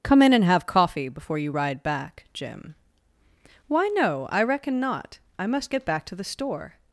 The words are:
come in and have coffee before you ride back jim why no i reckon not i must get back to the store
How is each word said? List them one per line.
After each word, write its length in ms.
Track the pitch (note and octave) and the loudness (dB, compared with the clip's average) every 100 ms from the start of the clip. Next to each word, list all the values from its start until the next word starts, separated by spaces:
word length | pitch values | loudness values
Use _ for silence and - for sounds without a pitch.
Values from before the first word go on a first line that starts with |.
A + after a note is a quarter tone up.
come 180 | - C#4 | 6 6
in 120 | C4+ | 8
and 100 | B3 | 6
have 220 | F3+ F3+ | 4 2
coffee 440 | - F#3+ F3 - C3 | 2 2 2 -2 -8
before 280 | C3+ - D#3 | -10 -8 -6
you 140 | D3 | -4
ride 340 | D3 C#3+ C#3 | -4 -4 -4
back 440 | D3+ C#3+ C#3 - _ | -4 -4 -8 -18 _
jim 420 | - A#2+ G#2+ - D3+ _ _ _ _ _ _ _ _ _ | -12 -12 -12 -18 -20 _ _ _ _ _ _ _ _ _
why 240 | D4+ G4+ | 0 0
no 320 | G#4 A#3 C3+ C3+ | 2 2 0 -2
i 120 | F#3+ | 0
reckon 380 | A3+ C#4 - B3+ | 0 0 -2 -2
not 380 | C4 D#3 - - _ - | -2 -4 -8 -20 _ -8
i 80 | G3 | -4
must 240 | C#4 - | -4 -2
get 140 | C4 | -4
back 200 | G#3+ D#3 - | -2 -4 -6
to 80 | |
the 100 | F#3 | -12
store 500 | G3 - C4+ D#3 D#3+ _ _ | -12 -8 -6 -6 -10 _ _